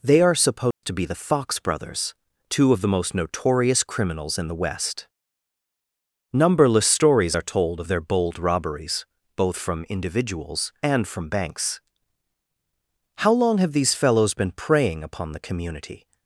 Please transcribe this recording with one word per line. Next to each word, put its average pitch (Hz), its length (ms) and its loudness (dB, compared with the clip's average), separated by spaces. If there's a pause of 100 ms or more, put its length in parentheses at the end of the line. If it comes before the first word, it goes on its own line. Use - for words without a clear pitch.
"They 143 180 6
are 175 140 4
supposed - 520 0
to 101 60 -6
be 90 120 -2
the 82 160 -8
Fox - 380 -2
brothers, - 560 -6 (340)
two 135 240 4
of 98 80 0
the 107 60 0
most 95 260 0
notorious 123 720 0
criminals 80 560 -4
in 85 80 -4
the 82 100 -6
West. 80 500 -6 (1300)
Numberless 139 540 6
stories 110 480 4
are 85 100 -2
told 85 380 -2
of 82 80 -10
their 90 140 0
bold 87 360 -2
robberies, 82 680 -4 (300)
both 92 200 0
from 82 280 -6
individuals 90 880 -4 (120)
and 139 240 0
from 82 220 -8
banks." 87 520 -4 (1400)
"How 214 160 4
long 233 240 4
have 180 160 2
these 139 220 2
fellows 110 400 4
been 95 160 -2
preying 110 520 0
upon 78 280 -8
the 76 80 -10
community?" 85 680 -8 (200)